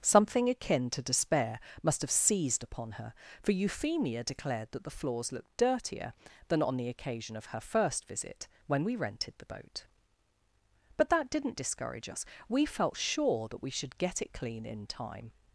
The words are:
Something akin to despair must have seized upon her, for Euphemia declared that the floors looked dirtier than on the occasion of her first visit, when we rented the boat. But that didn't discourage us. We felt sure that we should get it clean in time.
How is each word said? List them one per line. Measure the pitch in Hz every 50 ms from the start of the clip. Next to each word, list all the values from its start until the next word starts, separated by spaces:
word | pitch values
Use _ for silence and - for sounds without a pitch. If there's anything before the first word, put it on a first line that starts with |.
Something | - - - 208 214 - - 240 247 247
akin | 254 _ - - 175 131 127 120
to | - - 127
despair | - 127 - - - 165 147 117 113 113 - - - - - -
must | 160 - -
have | - -
seized | - - - - 220 196 156 127 - - -
upon | - - - 117 113 107
her, | - 110 113 - - - - - - -
for | -
Euphemia | 202 185 202 202 - - - 302 330 330 233 135 113 117 117
declared | - 139 - - 147 123 110 110 -
that | - 123 -
the | 147
floors | - - - 139 120 117 117 -
looked | 131 117 - _ _
dirtier | - 240 254 262 240 - - - - - 117 - _ - - - - -
than | _ 170 156
on | 151 - 131
the | 127 120 120
occasion | 120 - - 139 117 113 110 - 110
of | 110 -
her | - - 110
first | - - - 226 214 165 - - -
visit, | - 101 - - - - _ - - _ _ _
when | - 147 139 156
we | 220 254
rented | 220 147 104 104 - - - - -
the | -
boat. | - - - - - _ - - _ _ _ _ _ _ _ _ _ _ _ _ _ _ _ _ _ _ _ _ _ -
But | - 302 -
that | 339 330 277 -
didn't | - 302 285 269 -
discourage | - 127 - - - 117 120 123 110 - -
us. | - - - - - - - -
We | 220 277 302
felt | 294 - - 190 143 -
sure | - - - - 302 302 262 147 110 110 110
that | - -
we | - 135
should | - - - 127 - -
get | 175 180 - -
it | - - -
clean | - 135 117 113 113 110
in | 117 113 107 101
time. | - - - 120 - - 107 117 113 - _ _ _